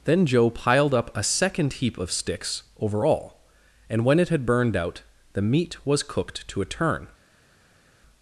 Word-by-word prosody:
Then 170 +6 +4
Joe 120 -5 +5
piled 130 +5 +3
up 115 -1 0
a 105 - -3
second 180 - +2
heap 125 -5 -3
of 90 0 -6
sticks - - -3
over 105 -1 -2
all, - - -1 0.4
and 115 +2 0
when 140 +6 +6
it 175 -1 +2
had 160 -7 0
burned 120 -2 +2
out 85 -2 -4 0.3
the 100 - -3
meat 145 +12 -1
was 145 +1 +2
cooked - - -7
to - - -4
a - - -3
turn. - - -2
125 Hz, 175 wpm, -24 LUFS, 110-145 Hz, 0.4 s, when